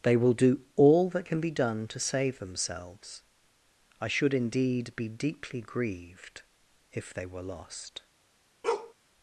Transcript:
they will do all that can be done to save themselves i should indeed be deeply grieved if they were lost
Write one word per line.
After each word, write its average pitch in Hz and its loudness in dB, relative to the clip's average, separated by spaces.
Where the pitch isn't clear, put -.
they 120 6
will 123 6
do 127 4
all 160 8
that 175 -4
can 160 -2
be 165 -4
done 113 -2
to - -12
save 135 -2
themselves 90 -10
i 110 -4
should 139 2
indeed 123 0
be 113 -6
deeply 117 -8
grieved 92 -8
if - -10
they 92 -8
were 92 -12
lost - -12